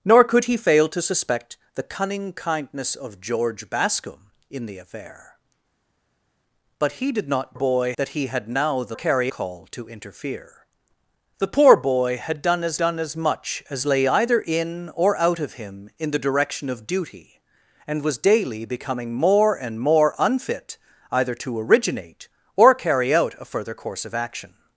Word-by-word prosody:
Nor 230 +5 +9
could 240 0 +3
he 245 -1 +1
fail 155 -7 +5
to 175 - -4
suspect 125 -9 -1 0.2
the 135 - -5
cunning 195 +2 -5
kindness 150 -6 -4
of 100 -7 -13
George 115 0 -4
Bascombe 100 +2 -2 0.2
in 135 -4 -8
the 100 -4 -11
affair. 90 -1 -16 1.4
But 150 -1 0
he 270 +2 -3
did 210 - -4
not 135 -2 -3
boy 125 -1 0
that 140 - -2
he 145 -4 -4
had 125 -5 -5
now 135 +1 -1
the 115 - -10
carry 130 +3 0
call 90 -8 -8
to 120 -3 -10
interfere. 115 -2 -10 0.9
The 195 - 0
poor 280 +6 +9
boy 125 -2 0
had 155 +2 -6
done 175 -1 +1
as 165 0 -2
done 170 -1 0
as 160 -1 -5
much 160 -1 -3
as 135 -2 -4
lay 135 -2 +2
either 235 - +3
in 165 +1 -4
or 195 +4 +2
out 170 0 +2
of 150 - -6
him 100 -3 -13
in 155 -2 -4
the 150 - 0
direction 140 0 -1
of 115 -4 -7
duty, 185 -2 -6 0.5
and 150 0 -4
was 150 -4 -1
daily 135 - +2
becoming 125 -1 -6
more 205 - +4
and 115 -3 -8
more 150 +3 +4
unfit 260 +1 -2 0.3
either 125 -1 0
to 120 -1 -6
originate 175 - +1 0.3
or 260 - +10
carry 155 - 0
out - - +2
a - - -13
further - - -7
course - - -7
of - - -10
action. 120 0 -6
145 Hz, 170 wpm, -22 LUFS, 125-175 Hz, 1.4 s, or